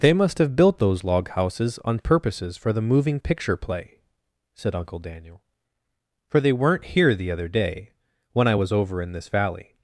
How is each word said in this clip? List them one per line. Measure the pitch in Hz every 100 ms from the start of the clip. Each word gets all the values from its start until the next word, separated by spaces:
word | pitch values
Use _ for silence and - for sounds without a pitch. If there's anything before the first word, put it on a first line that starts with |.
"They | 143
must | 180 196 -
have | 151
built | 131 185 190
those | 101 92
log | 92 90 87
houses | - 92 - 117 -
on | - 117
purposes | - 160 120 - 90 87
for | -
the | 110
moving | 113 135 143 143
picture | - 165 -
play," | 87 - 90 - _ _ _ _ _ _
said | - 107
Uncle | 90 85 87
Daniel. | 87 82 82 87 _ _ _ _ _ _ _ _ _
"For | 151
they | 139
weren't | 127 143 180
here | - 180 165
the | 98 90
other | 85 85
day, | 107 90 - 104 _ _ _ _
when | 123 120
I |
was | 104 95
over | 104 95 92
in | 87
this | 87 -
valley." | 101 101 85 - _